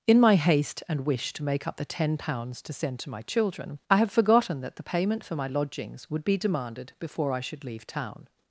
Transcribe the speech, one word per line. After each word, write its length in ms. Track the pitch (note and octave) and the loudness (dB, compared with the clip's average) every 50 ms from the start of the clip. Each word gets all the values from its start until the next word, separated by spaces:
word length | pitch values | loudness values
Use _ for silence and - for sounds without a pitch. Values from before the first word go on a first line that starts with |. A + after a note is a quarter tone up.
| _ | _
In 120 | - A3+ A#3+ | 6 6 8
my 160 | A#3+ A3 G3+ | 8 8 6
haste 460 | E3+ D3 F3+ D#3 D3 C#3+ - - - - - | 6 6 6 4 4 2 0 -6 -12 -6 -4
and 160 | D#3 C#3+ C3 | -4 -2 0
wish 260 | D3+ C3+ A#2+ - - - | 0 0 0 -2 -8 -8
to 100 | - D3 | -6 -2
make 240 | C#3+ C#3 C#3+ - | -2 -2 -2 -2
up 100 | D#3+ - | -6 -6
the 80 | - D3 | -6 -8
ten 320 | - - - D#3+ D3+ D#3 | -8 -2 -2 0 0 0
pounds 440 | D3 - - C3+ A#2+ A#2+ B2 B2 - - | -2 -2 -4 -4 -4 -6 -8 -10 -12 -10
to 100 | - D3 | -12 -6
send 260 | - - C#3 C3 A#2+ | -4 -4 -4 -4 -6
to 100 | - C#3+ | -8 -8
my 120 | A#2+ G#2 | -10 -10
children, 580 | - - - A#3 A3 G3 F3 - - - C#3+ - _ _ | -10 -2 0 0 0 0 -2 -6 -10 -10 -10 -14 _ _
I 80 | F#3+ | 4
have 140 | G3 A3+ G#3 | 4 4 4
forgotten 500 | - A#3 G#3 F#3 A3 A#3+ A3+ - D#3 C3+ | 2 2 4 6 6 4 4 2 -6 -6
that 140 | B2+ C3 _ | -6 -8 _
the 80 | - - | -12 -10
payment 400 | - - F3 F#3 G3+ A3 A3 - | -4 -2 0 0 0 -2 -4 -4
for 120 | - E3+ | -6 -4
my 120 | D3 C3+ | -4 -4
lodgings 640 | C3+ C3 D3 D3 C#3+ - - A2+ G#2+ A#2+ B2 - _ | -2 -2 -2 -2 -2 -4 -8 -8 -8 -10 -14 -8 _
would 140 | D3+ D#3 D3+ | -6 -4 0
be 140 | G3+ G3 | 0 0
demanded 560 | F#3+ - G3+ F3 C#3 B2 A#2 A2+ B2+ B2+ B2+ _ _ | 0 0 0 -2 -2 -4 -6 -8 -10 -12 -14 _ _
before 320 | E3+ D3+ - - D3+ C#3 | -12 -8 -4 -2 -2 0
I 80 | C3 B2+ | 0 -2
should 240 | B2+ - - C#3 - | -4 -8 -10 -10 -8
leave 220 | B2+ A2+ A2+ - | -10 -10 -10 -12
town. 420 | - - D3+ C3 G#2+ - - - _ _ _ _ _ | -8 -6 -6 -6 -6 -10 -14 -18 _ _ _ _ _